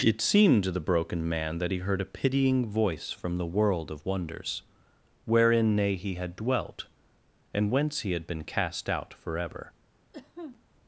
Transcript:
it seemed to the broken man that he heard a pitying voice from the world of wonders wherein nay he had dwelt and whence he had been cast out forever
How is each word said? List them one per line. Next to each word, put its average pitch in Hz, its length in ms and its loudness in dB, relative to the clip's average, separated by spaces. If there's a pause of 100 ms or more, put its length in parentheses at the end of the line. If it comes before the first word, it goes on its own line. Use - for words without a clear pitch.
it 113 160 4
seemed 175 440 6
to 95 80 0
the 87 100 -2
broken 82 480 0
man 80 300 -2
that 87 100 -2
he 92 80 -2
heard 95 240 -2
a 92 100 -6
pitying 131 600 0
voice 101 400 0
from 87 260 -4
the 87 80 0
world 87 460 0
of 76 120 -8
wonders 87 600 -4 (640)
wherein 113 500 4
nay 101 200 2
he 92 200 -4
had 87 200 -6
dwelt 113 520 -4 (680)
and 104 160 2
whence 143 300 0
he 95 140 -2
had 82 120 -2
been 80 180 -4
cast - 460 -4
out 82 240 -4
forever - 600 -6 (1160)